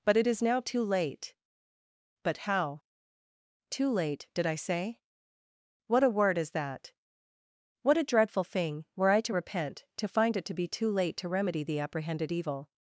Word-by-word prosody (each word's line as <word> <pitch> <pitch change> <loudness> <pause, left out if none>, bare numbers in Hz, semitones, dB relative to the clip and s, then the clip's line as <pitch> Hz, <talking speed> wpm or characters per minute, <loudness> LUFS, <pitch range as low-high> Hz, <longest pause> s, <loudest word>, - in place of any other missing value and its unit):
But 210 +1 +5
it 225 - +6
is 240 -2 +1
now 240 +2 +3
too 240 -1 -1
late! 185 -9 -2 0.9
But - - 0
how! 180 -8 -1 0.9
Too 275 0 0
late, 160 - -2
did 170 -1 0
I 160 -1 +1
say? 185 +8 -3 0.9
What 245 +4 +5
a 265 - +7
word 205 -5 +3
is 160 -1 -2
that! 155 - -5 0.9
What 290 +5 +5
a 325 - +3
dreadful 220 -7 +3
thing, 160 -4 -3
were 190 0 +4
I 205 +2 +7
to 225 0 -3
repent, 175 -5 -3
to 210 - -2
find 220 +2 +3
it 175 - -5
to - - -5
be 175 -1 -2
too 225 +5 -1
late 185 -5 0
to 180 - -4
remedy 180 -4 -1
the 150 0 -3
apprehended 160 +2 -4
evil! 150 -4 -4
185 Hz, 175 wpm, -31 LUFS, 160-220 Hz, 0.9 s, a